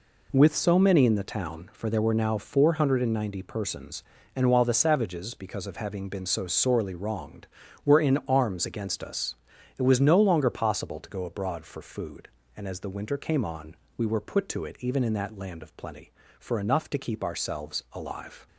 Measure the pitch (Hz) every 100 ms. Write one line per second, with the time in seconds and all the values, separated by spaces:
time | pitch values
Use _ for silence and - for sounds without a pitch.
0 | _ _ _ 135 151 - - 180 196 175
1 | 123 104 98 110 82 78 92 - 110 110
2 | 110 113 110 110 - 139 151 160 147 127
3 | 120 110 107 95 95 113 104 73 69 -
4 | _ - _ 135 127 123 120 113 165 151
5 | 104 87 101 - 92 107 95 - 107 101
6 | 98 98 92 - 90 - 127 123 98 87
7 | 104 101 71 - - - - - - 147
8 | 147 135 - 131 120 90 113 104 98 -
9 | - - - - _ - - - 131 127
10 | 139 180 208 165 135 - 110 101 80 78
11 | - 95 90 - 95 82 80 80 - -
12 | 80 73 - _ _ - 101 92 98 98
13 | 107 139 - 156 90 80 78 - _ -
14 | 113 110 - 196 196 98 78 - 123 131
15 | 120 107 101 104 95 85 80 - 85 73
16 | - _ _ _ - 113 101 143 - 135
17 | - 107 90 85 - 78 76 - _ 90
18 | 78 71 73 - -